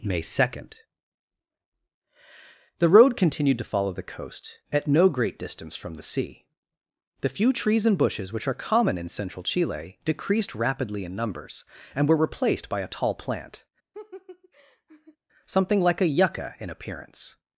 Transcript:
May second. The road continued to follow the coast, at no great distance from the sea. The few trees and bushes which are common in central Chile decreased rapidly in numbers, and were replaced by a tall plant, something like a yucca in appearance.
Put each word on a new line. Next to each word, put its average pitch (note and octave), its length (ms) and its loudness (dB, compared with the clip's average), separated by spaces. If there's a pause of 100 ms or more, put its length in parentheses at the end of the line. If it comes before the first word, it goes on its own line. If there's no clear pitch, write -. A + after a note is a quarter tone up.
May F#2 180 -2
second. - 560 -2 (2000)
The E3+ 100 4
road A#3 260 10
continued C#3+ 440 4
to A2+ 40 -6
follow G2 300 0
the F#2 100 -6
coast, - 540 -12 (140)
at D3 160 0
no D#3+ 220 6
great A#2+ 280 0
distance - 380 -8
from - 180 -10
the D#2+ 100 -8
sea. - 420 -4 (760)
The C3+ 80 0
few A#3+ 240 0
trees G#3+ 320 0
and G#3+ 120 4
bushes G#2+ 360 -2
which A2+ 140 -4
are C3 80 -2
common G3 420 0
in E2+ 100 -6
central F#2 360 -8
Chile F#2 600 -4
decreased G3+ 520 -2
rapidly G#2+ 500 -4
in F2+ 100 -8
numbers, G2+ 480 -6 (300)
and C#3+ 160 2
were D#3+ 80 6
replaced D#3 540 -2
by G2+ 100 -2
a F#2 80 -6
tall A2 260 -2
plant, - 500 -8 (1800)
something G3 340 0
like F3 220 2
a F3+ 40 4
yucca - 520 0
in G2+ 100 -8
appearance. - 680 -12 (220)